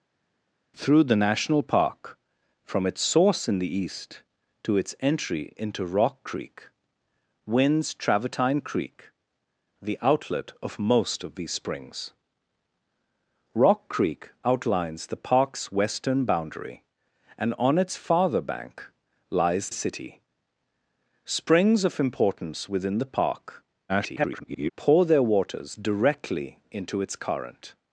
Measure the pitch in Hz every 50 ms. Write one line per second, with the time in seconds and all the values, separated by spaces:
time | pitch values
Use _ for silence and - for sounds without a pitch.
0 | _ _ _ _ _ _ _ _ _ _ _ _ _ _ _ - - - 147 156
1 | 156 127 113 104 104 104 110 - - - 156 147 135 - - 98 82 65 - _
2 | - - - _ _ _ _ _ _ _ _ _ _ - - 101 95 92 90 -
3 | - - - 160 180 202 - - - - 104 92 90 80 80 98 92 78 - -
4 | - _ - - _ _ _ _ _ _ _ _ - - 104 98 90 - - _
5 | 131 139 156 156 - - 92 78 73 - - - 110 107 - - 95 87 90 101
6 | 113 139 - _ _ - - 78 62 - _ - - - _ _ _ _ _ _
7 | _ _ _ _ _ _ _ _ _ 110 110 127 135 143 151 156 147 - - _
8 | - - 107 104 117 123 - - 127 127 139 147 131 - - 92 71 64 _ -
9 | - - _ _ _ _ _ _ _ _ _ _ _ _ _ _ 98 104 104 -
10 | - 127 151 151 - - 87 71 - - - _ - 101 - - 101 107 123 120
11 | 95 - - - - 82 - 92 85 76 - - _ - 78 71 65 - - -
12 | - - _ _ _ _ _ _ _ _ _ _ _ _ _ _ _ _ _ _
13 | _ _ _ _ _ _ _ _ _ _ _ 113 123 165 208 - _ _ - -
14 | 107 82 73 _ - - _ _ _ 127 127 127 - 120 101 90 87 82 80 80
15 | - - 110 - - - 131 131 135 135 - - - - 98 98 101 107 - -
16 | - 135 131 135 131 107 92 82 80 80 - - - - 64 - _ _ _ _
17 | _ _ _ _ _ _ - - 107 117 220 - 120 131 147 175 190 180 - -
18 | - - 165 170 190 170 117 90 73 - 62 60 58 60 _ - - - _ _
19 | _ _ _ _ _ _ - 90 87 87 87 98 - - - - - 95 - -
20 | 65 - - _ _ _ _ _ _ _ _ _ _ _ _ _ _ _ _ _
21 | _ _ _ _ _ - - - _ - 160 170 190 214 226 208 190 175 - -
22 | 143 127 - - 113 101 - - - 80 76 - - - 98 92 92 98 98 110
23 | 131 127 - - 87 73 - - _ - - - _ _ _ _ _ - 95 101
24 | 101 - - - 151 - - - - - - - 143 - _ - - - 147 175
25 | 180 160 160 143 127 110 107 98 92 - - - 73 - - 110 101 110 104 101
26 | 110 139 147 _ - - 98 78 69 67 - _ _ _ - 104 92 - - 98
27 | 98 - - _ - - 82 69 62 62 - _ - - - _ _ _